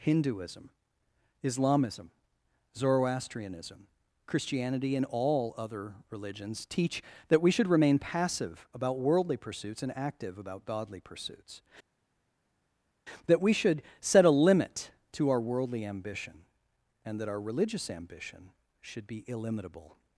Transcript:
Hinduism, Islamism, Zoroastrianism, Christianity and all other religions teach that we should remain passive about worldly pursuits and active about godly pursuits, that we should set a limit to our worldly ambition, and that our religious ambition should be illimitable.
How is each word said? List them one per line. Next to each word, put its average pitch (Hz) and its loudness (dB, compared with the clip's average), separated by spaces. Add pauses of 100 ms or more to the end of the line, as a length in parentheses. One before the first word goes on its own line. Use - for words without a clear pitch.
Hinduism, 135 0 (720)
Islamism, 131 0 (640)
Zoroastrianism, 127 -2 (380)
Christianity 135 -2
and 135 0
all 123 -2
other 107 -8 (140)
religions 104 -10
teach - -4 (260)
that 160 6
we 175 6
should 214 2
remain 156 6
passive 156 -4
about 127 -4
worldly 156 2
pursuits 107 -10
and 131 -6
active 123 -6
about 98 -12
godly 107 -8
pursuits, - -16 (1600)
that 170 6
we 208 4
should 165 2 (200)
set 190 8
a 170 12
limit 151 4 (220)
to 147 0
our 127 2
worldly 120 -4
ambition, 98 -10 (600)
and 107 -6
that 107 -4
our 104 -4
religious 156 -4
ambition 87 -14 (320)
should - -14
be 110 -12
illimitable. 107 -8 (220)